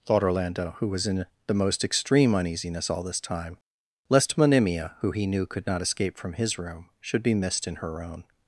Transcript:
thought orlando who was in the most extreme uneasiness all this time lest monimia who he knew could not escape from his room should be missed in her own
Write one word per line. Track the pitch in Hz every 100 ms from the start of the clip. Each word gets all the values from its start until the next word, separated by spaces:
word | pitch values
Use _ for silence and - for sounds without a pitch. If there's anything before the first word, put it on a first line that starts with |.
thought | - 107
orlando | 95 92 90 90 87 -
who | 110
was | 95 98
in | 92 90 _ -
the |
most | 101 98 -
extreme | - - - 139 131
uneasiness | 98 87 85 87 85 -
all | 87
this | 90 -
time | - 85 82 87 _ _ _ _ _
lest | 135 - -
monimia | 147 135 98 85 82 -
who | 101
he | 107 98
knew | 98
could | 95 101 92
not | 90
escape | 87 - 98 -
from | 95
his | 85 113 -
room | 87 82 87 _
should | - 120
be | 120
missed | 107 92 - -
in | 82
her | 85 80
own | 85 82 - _